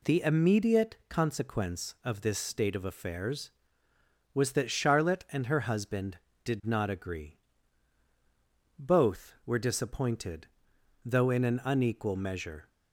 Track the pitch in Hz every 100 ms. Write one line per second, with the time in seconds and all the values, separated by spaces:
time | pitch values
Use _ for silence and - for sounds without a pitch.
0 | - 160 151 160 170 208 226 226 220 -
1 | _ - 156 - 131 123 92 87 - -
2 | 127 104 107 101 - - 104 98 92 -
3 | 92 87 101 143 - _ _ _ _ _
4 | _ _ _ 135 135 147 123 - 151 143
5 | 165 185 - 139 120 151 110 107 101 101
6 | 95 90 _ _ - 110 110 110 101 95
7 | - 82 73 _ _ _ _ _ _ _
8 | _ _ _ _ _ _ _ - 139 175
9 | 120 87 - - - 120 120 - 110 -
10 | 127 117 95 78 - _ _ _ _ _
11 | 123 127 127 123 123 123 131 139 120 110
12 | 107 95 98 92 87 76 - _ _